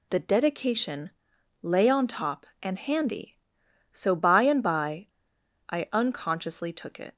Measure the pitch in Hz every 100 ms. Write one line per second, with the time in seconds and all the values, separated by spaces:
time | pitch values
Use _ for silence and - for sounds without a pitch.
0 | _ 185 - 202 294 294 262 226 - 147
1 | 156 _ _ _ _ _ 170 180 226 269
2 | 254 - 156 143 - _ 190 190 - 311
3 | 294 87 - _ _ _ _ _ _ -
4 | 196 175 175 190 262 294 202 160 151 156
5 | 208 _ _ _ _ _ - 170 - 214
6 | 247 247 - 165 165 - 170 170 - -
7 | -